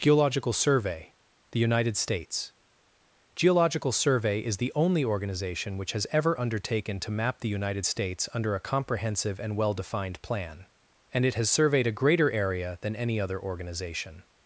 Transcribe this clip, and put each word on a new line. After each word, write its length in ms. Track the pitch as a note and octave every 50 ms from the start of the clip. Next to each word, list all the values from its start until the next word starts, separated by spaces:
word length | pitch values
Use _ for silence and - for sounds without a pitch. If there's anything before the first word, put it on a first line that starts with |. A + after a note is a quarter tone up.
Geological 500 | - D3 D3 D3+ D3 C#3 B2+ C#3 - B2+
Survey. 600 | A2+ - - C#3+ C#3 B2+ G2+ F#2+ E2+ D#2+ - - _ _ _ _ _ _ _ _
The 80 | - A#2+
United 360 | A2+ A#2 A#2 A#2 A#2 A#2 A2
States 580 | - - - A2 F2 D#2 _ - - - - _ _ _ _ _ _ _ _ _ _ _ _ _ _ _ _ _
Geological 560 | - D#3+ F3+ F3+ F3 E3+ E3 - D3+ - C3+
survey 480 | A#2 - - D3 C3 A#2+ G#2+ A2 G2+ G#2+
is 180 | - A#2 G#2
the 140 | - A#2+ - -
only 320 | D3+ D#3+ F3+ F#3 E3 C3+
organization 720 | A2+ G#2 G2 G2+ G2+ F#2+ F2 F#2+ F2+ F2 - - G#2 F#2+
which 140 | F#2+ F#2+ -
has 160 | - A2 G2+ -
ever 220 | - D#3 D3+ E3 E3+ -
undertaken 600 | B2 A#2+ A2+ G#2+ - - A#2+ A2 - - G2 F#2+
to 100 | - -
map 300 | G#2+ G#2+ A2+ B2 - _
the 140 | - A2 G2+
United 300 | G2 G2+ G2+ G2+ G2
States 460 | F#2 - - - G#2 F#2 F#2 - - -
under 220 | - A#2+ A2 A2 G2+
a 60 | F#2+
comprehensive 800 | - - - C#3 C3 - B2 G2+ G2+ A2+ G#2 - - G#2+ F#2+ G2
and 160 | A2 A2 G#2
well 180 | G2+ G#2+ G#2 G2+
defined 480 | F#2 F#2 - - G#2 F#2+ F#2 F2+ -
plan, 440 | - - A#2+ G#2 F2+ D#2+ D#2 F2 F#2 _ _ _ _ _ _ _ _ _
and 120 | - B2+ B2+
it 100 | C3 -
has 160 | A2+ A2+ G#2+
surveyed 380 | - - D#3 D3+ C#3 C3+ A#2 A#2
a 120 | A2 G#2
greater 300 | C3 C#3+ E3+ E3 D#3 C3+
area 480 | G#2 G#2+ G2 F#2+ F#2 F2+ F2+ F2+ F2+ - -
than 120 | G#2 G#2+
any 240 | G#2+ A#2+ A#2 A2+ G#2+
other 220 | G2 F2+ F#2+ F#2
organization. 800 | F#2 F#2+ F#2 F2 F2 F2 F2 F2 F2+ E2+ D#2+ - - - D#2+ E2+ - _ _ _ _